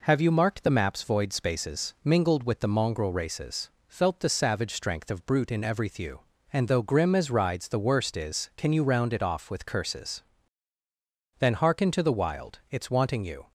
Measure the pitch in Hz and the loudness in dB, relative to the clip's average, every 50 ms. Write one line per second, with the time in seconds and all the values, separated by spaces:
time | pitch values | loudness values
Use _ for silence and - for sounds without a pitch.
0 | - - 151 143 160 170 165 160 170 196 - - _ - 139 117 98 98 - - | 4 4 4 4 4 4 4 4 4 2 0 0 _ 2 4 4 2 2 -2 -4
1 | - - 110 104 104 101 - - - 87 82 - - 82 73 - - - _ _ | -4 0 0 0 0 -2 -4 -4 -4 -2 -4 -2 -6 -8 -6 -6 -8 -8 _ _
2 | _ 143 160 175 170 170 160 143 120 120 113 _ - 104 104 107 110 117 113 117 | _ 2 4 4 4 4 2 2 2 -2 -2 _ 0 0 2 2 2 0 0 -2
3 | 107 95 87 90 82 80 - - 65 60 - - - - _ _ _ _ - - | -2 -2 -2 -2 -4 -4 -8 -10 -10 -10 -8 -10 -10 -10 _ _ _ _ -2 0
4 | 180 185 180 _ - 156 - - 147 120 107 101 117 107 - - - 104 85 78 | 0 0 2 _ -2 -2 0 2 2 0 0 0 -2 -4 -4 -6 -4 -4 -4 -4
5 | - - 107 90 _ - 131 139 120 - 123 107 110 110 113 110 113 98 - - | -6 -8 -8 -8 _ 0 0 0 0 0 -4 -4 -2 -2 -2 -2 -4 -4 -4 -8
6 | 90 73 64 - _ _ _ _ _ _ - 143 123 110 131 123 110 - 135 151 | -8 -8 -8 -14 _ _ _ _ _ _ 0 0 2 2 2 0 2 2 2 4
7 | 170 185 185 190 170 139 120 110 98 90 87 90 - - - 107 101 123 139 131 | 4 4 4 2 2 2 0 2 2 0 -2 -4 -6 -4 -4 -2 0 2 0 0
8 | - - - 87 78 78 78 - - - _ - - 151 156 156 151 135 127 120 | 0 -2 -6 -6 -6 -6 -6 -6 -8 -8 _ -4 -2 0 2 2 2 2 2 2
9 | 120 117 117 104 101 90 82 80 - - 98 92 - - - 101 85 - - - | 2 0 0 -2 0 -2 -2 -4 -6 -8 -10 -10 -8 -6 -4 -4 -4 -4 -8 -8
10 | - - - - _ _ _ _ _ _ _ _ _ _ _ _ _ _ _ _ | -10 -10 -12 -12 _ _ _ _ _ _ _ _ _ _ _ _ _ _ _ _
11 | _ _ _ _ _ _ _ _ 139 123 110 - 156 165 160 - 208 185 - - | _ _ _ _ _ _ _ _ 2 2 2 4 2 2 2 2 0 0 0 2
12 | 165 156 123 101 87 82 73 71 62 - - - _ _ - 127 - - 123 127 | 0 2 2 2 -2 -2 -4 -8 -12 -14 -18 -20 _ _ -8 -8 -4 -2 0 0
13 | 131 127 135 113 98 87 76 67 - _ | 2 0 -2 -4 -4 -6 -8 -10 -12 _